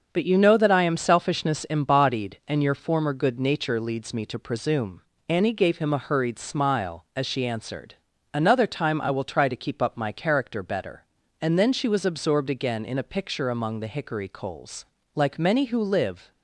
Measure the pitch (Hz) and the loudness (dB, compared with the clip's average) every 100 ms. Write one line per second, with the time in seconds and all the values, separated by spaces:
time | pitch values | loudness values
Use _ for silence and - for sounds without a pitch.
0 | _ 175 170 185 202 220 214 185 175 165 | _ -2 2 6 8 8 6 6 4 2
1 | - 175 - 170 160 151 - 151 143 143 | 4 4 4 -2 -2 -2 -2 -2 4 4
2 | 139 117 98 - - 147 143 143 - 160 | 4 2 -6 -10 -4 0 0 0 -2 0
3 | 151 135 139 120 131 143 - 113 113 113 | 0 0 -2 0 0 0 0 -2 -2 -6
4 | 110 120 107 117 - 117 151 151 104 87 | -4 -6 -6 -8 -6 -4 0 0 -2 -8
5 | _ _ - 170 214 220 175 165 151 143 | _ _ -4 0 0 2 0 2 -2 -2
6 | - 143 123 113 - 151 139 131 90 85 | -2 -2 -2 -4 -8 -2 0 0 -2 -8
7 | _ - 135 135 123 113 - 85 - - | _ -8 -4 -4 -4 -4 -8 -12 -14 -20
8 | _ _ _ 147 170 254 220 - 156 156 | _ _ _ 0 4 4 2 0 -2 0
9 | - 135 131 - 139 120 - - 120 - | -2 -4 -2 0 0 0 -8 -2 -4 -2
10 | 110 - 165 143 - 110 90 98 92 - | -8 -4 -2 -2 -2 -10 -6 -6 -6 -16
11 | _ _ _ _ 160 170 226 262 247 208 | _ _ _ _ 0 2 2 2 0 0
12 | 190 156 165 147 139 131 127 113 110 135 | 0 -2 0 0 0 -4 -2 -4 -4 -6
13 | - 196 190 - 127 120 110 110 107 147 | -4 -8 -6 -4 -4 -2 -4 -4 -6 -8
14 | - 113 95 - 101 78 64 - - _ | -6 -8 -8 -8 -10 -10 -14 -18 -18 _
15 | _ - 143 - 170 247 269 233 202 190 | _ -2 -2 0 0 0 0 -2 0 0
16 | 107 90 - _ | 0 -4 -18 _